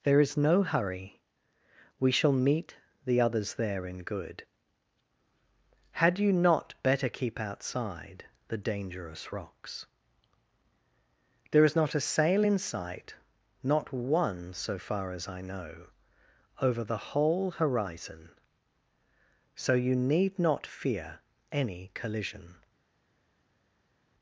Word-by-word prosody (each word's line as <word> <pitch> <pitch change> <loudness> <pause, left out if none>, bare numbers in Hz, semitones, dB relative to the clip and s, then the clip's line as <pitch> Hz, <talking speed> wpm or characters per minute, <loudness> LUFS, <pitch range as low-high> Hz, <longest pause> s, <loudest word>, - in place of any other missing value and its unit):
There 140 0 +7
is 145 0 +1
no 160 +6 +5
hurry; 95 - -3 0.8
we 130 0 +4
shall 140 +4 +5
meet 140 +5 +2 0.3
the 125 -1 +3
others 110 -3 +1
there 100 -5 -3
in 90 0 -9
good. - - -7 1.5
Had 170 +2 +4
you 205 0 +4
not 175 -3 +4
better 130 0 +3
keep 120 -2 -5
outside 100 -2 -6 0.2
the 115 - -4
dangerous 95 -6 -6
rocks. - - -10 1.6
There 155 0 +8
is 155 +2 +3
not 155 -2 +2
a 150 - +2
sail 180 +10 +3
in 205 -1 +4
sight; 90 - -6 0.5
not 150 +2 +1
one, 125 - -1
so 95 +1 -4
far 95 0 -5
as 90 +1 -7
I 90 -1 -8
know, 95 -3 -10 0.7
over 125 -3 +2
the 110 +2 -6
whole 170 +5 +2
horizon, 90 - -3 1.2
so 130 - +1
you 125 +1 +2
need 175 +10 +2
not 160 -4 +2
fear - - -5 0.3
any 100 -10 -3
collision. 105 -5 -7
125 Hz, 115 wpm, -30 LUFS, 95-155 Hz, 1.6 s, There